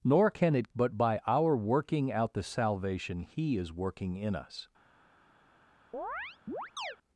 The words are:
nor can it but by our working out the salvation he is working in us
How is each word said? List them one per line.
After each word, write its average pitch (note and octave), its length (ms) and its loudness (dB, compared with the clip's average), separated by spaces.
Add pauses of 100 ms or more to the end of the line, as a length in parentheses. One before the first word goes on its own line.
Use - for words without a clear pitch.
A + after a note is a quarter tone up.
nor F3+ 280 6
can E3 260 2
it - 180 0
but A#2+ 240 0
by A2+ 300 2
our D3+ 280 4
working C3+ 560 0
out A2 220 0
the G2+ 80 -2
salvation F#2+ 800 -2
he D3+ 340 -2
is F2 160 -2
working F2+ 440 -4
in G#2 180 -2
us - 340 -10 (2500)